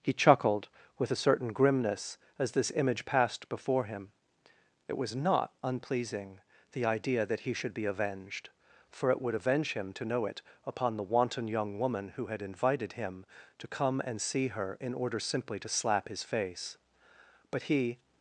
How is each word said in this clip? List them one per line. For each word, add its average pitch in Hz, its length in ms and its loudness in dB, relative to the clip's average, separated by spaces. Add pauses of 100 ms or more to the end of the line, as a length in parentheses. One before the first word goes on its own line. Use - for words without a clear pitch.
He 135 120 0
chuckled, 113 540 6 (300)
with 123 140 0
a 127 40 2
certain 127 380 2
grimness, 127 640 2 (220)
as 131 140 -2
this 131 220 2
image 131 300 2
passed - 440 2
before 127 360 0
him; 101 240 -10 (800)
it - 100 -2
was 113 180 -4
not 151 460 0
unpleasing, 110 760 -4 (320)
the 123 140 -2
idea 113 380 2
that 107 180 -2
he 131 120 -4
should 113 220 -6
be 110 100 -4
avenged 98 640 -4 (400)
(for - 220 0
it - 100 2
would 120 140 0
avenge 131 400 2
him 98 180 -4
to 113 140 -8
know 113 200 0
it) - 200 -6 (240)
upon 120 300 -2
the 104 60 -4
wanton 120 440 2
young 107 320 -2
woman 104 300 -2
who 107 180 -8
had 104 160 -4
invited 113 500 0
him 95 320 -6 (320)
to - 100 -12
come 135 380 0
and 113 160 -6
see 135 280 -2
her 98 300 -4
in 127 140 -6
order 123 260 -2
simply 117 400 -4
to - 80 -10
slap 104 420 0
his 95 140 -8
face. 95 540 -4 (720)
But 135 140 -4
he 123 340 2 (240)